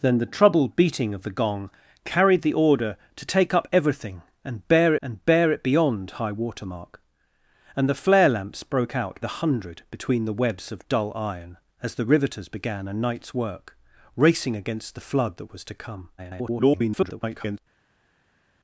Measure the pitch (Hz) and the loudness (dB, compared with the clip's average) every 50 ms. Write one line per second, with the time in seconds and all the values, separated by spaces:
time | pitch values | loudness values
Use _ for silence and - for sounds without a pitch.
0 | - 131 123 117 113 - - - 208 202 - 165 139 110 _ - 180 165 - - | 4 4 4 2 0 -2 2 6 6 6 6 6 2 2 _ 2 2 2 2 -2
1 | 127 104 101 92 - 110 92 - 117 107 104 98 98 95 _ _ _ _ _ _ | -4 -4 -4 -6 -8 -8 -2 -2 -2 0 -2 -4 -8 -12 _ _ _ _ _ _
2 | _ - - 170 190 196 190 180 156 156 - 156 156 156 143 117 117 107 101 _ | _ -4 2 2 4 4 4 4 2 0 0 2 4 4 4 4 2 -6 -6 _
3 | _ _ _ - - - - 190 185 - - 170 - - - 180 143 151 131 - | _ _ _ -14 -10 -2 0 0 2 2 2 0 0 2 0 2 2 2 -2 -2
4 | - 104 92 87 _ _ _ _ _ - 120 104 _ _ 165 160 170 170 156 - | -8 -12 -12 -14 _ _ _ _ _ -10 -10 -10 _ _ 4 6 6 4 2 0
5 | - 127 113 98 _ - 160 165 170 160 151 - - 131 131 160 165 143 117 101 | -2 -6 -10 -2 _ 4 4 4 4 2 0 0 0 2 2 4 2 2 0 -2
6 | 95 90 - - 117 107 104 104 117 117 104 - - 95 90 87 87 _ - - | -6 -10 -6 -4 -4 -4 -2 -4 -6 -6 -6 -10 -10 -10 -10 -10 -12 _ -20 -20
7 | _ _ _ _ _ _ _ _ _ _ _ _ _ - - 139 135 135 139 - | _ _ _ _ _ _ _ _ _ _ _ _ _ -10 -2 0 0 0 0 0
8 | - 185 196 196 185 147 120 104 95 101 - - - _ - 131 120 117 - 131 | 4 4 6 8 6 6 4 2 -4 -6 -10 -14 -10 _ -2 -2 -2 0 -2 -4
9 | 110 92 - - - 107 - - - 160 139 117 95 87 82 - _ _ - - | -4 -6 -6 -8 -8 -8 -6 -2 0 0 0 0 -2 -8 -14 -16 _ _ -14 -8
10 | - - 127 117 113 110 107 107 123 120 101 - - - 113 95 - _ 135 113 | -2 0 0 0 0 -2 0 0 0 -2 -2 -4 -10 -12 -12 -12 -6 _ -2 0
11 | 107 104 - 110 107 104 95 87 85 87 87 _ _ _ _ _ - 117 - - | 0 -2 -4 -6 -6 -6 -6 -8 -12 -16 -18 _ _ _ _ _ -10 -8 -4 -4
12 | 117 110 147 151 139 135 - 110 90 - - 101 - 120 104 98 95 98 101 107 | 2 4 4 4 4 0 -4 -8 -10 -10 -10 -8 -6 -6 -6 -6 -6 -6 -4 -4
13 | 113 120 120 117 - - - 127 117 104 90 82 _ - _ _ _ _ _ _ | -4 -4 -4 -6 -12 -8 -6 -4 -4 -4 -6 -10 _ -20 _ _ _ _ _ _
14 | _ _ _ - 135 170 165 - - 139 113 104 92 - 110 110 - - - 107 | _ _ _ 4 4 6 6 4 -2 -4 -4 -4 -4 -6 -6 -6 -8 -12 -14 -14
15 | - - - 139 123 107 95 - 110 - - - - - 110 _ - - 107 92 | -10 -2 0 0 0 0 -4 -10 -14 -14 -14 -16 -14 -14 -14 _ -12 -12 -12 -14
16 | 90 - _ - 92 90 92 92 123 113 120 113 120 135 147 - 117 110 107 - | -14 -18 _ -18 -16 -14 -10 -8 -6 -6 -2 2 2 2 4 2 0 -2 0 -2
17 | - - 113 104 - 113 113 - - 107 104 101 _ _ _ _ _ _ _ _ | -4 -4 -4 -6 -6 -8 -6 -6 -6 -6 -6 -6 _ _ _ _ _ _ _ _
18 | _ _ _ _ _ _ _ _ _ _ _ _ | _ _ _ _ _ _ _ _ _ _ _ _